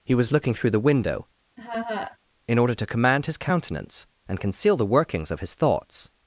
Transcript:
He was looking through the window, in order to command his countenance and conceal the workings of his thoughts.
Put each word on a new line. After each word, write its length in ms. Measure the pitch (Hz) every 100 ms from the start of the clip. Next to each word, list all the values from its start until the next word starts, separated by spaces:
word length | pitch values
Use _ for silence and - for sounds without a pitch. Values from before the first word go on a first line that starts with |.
He 120 | -
was 160 | 123 117
looking 220 | 147 135
through 180 | 110 120
the 140 | 107
window, 420 | 131 139 87 58 - _ _ - 233 226 233 208 196 - _ _ -
in 100 | 117
order 160 | 120
to 120 | 113 107
command 400 | 117 123 139 156
his 100 | 156
countenance 680 | - 175 - 80 - - - _ -
and 120 | 92
conceal 380 | 101 - 104 160
the 140 | 101
workings 400 | 127 160 85 78
of 100 | 80
his 140 | 95
thoughts. 580 | - 151 87 - - - _